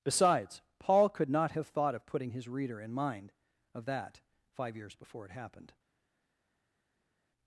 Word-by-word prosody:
Besides, 165 +5 +4 0.2
Paul 200 +2 +7
could 160 -7 -2
not 155 +2 +2
have 155 -2 -4
thought 145 -2 0
of 120 0 -10
putting 130 -5 -5
his 125 0 -9
reader 125 -3 -5
in 110 +1 -11
mind 120 -7 -4 0.4
of 120 - -11
that, 135 0 -6 0.3
five 120 -4 -7
years 105 -4 -13
before - - -16
it - - -19
happened. - - -14
135 Hz, 155 wpm, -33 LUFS, 120-155 Hz, 0.4 s, Paul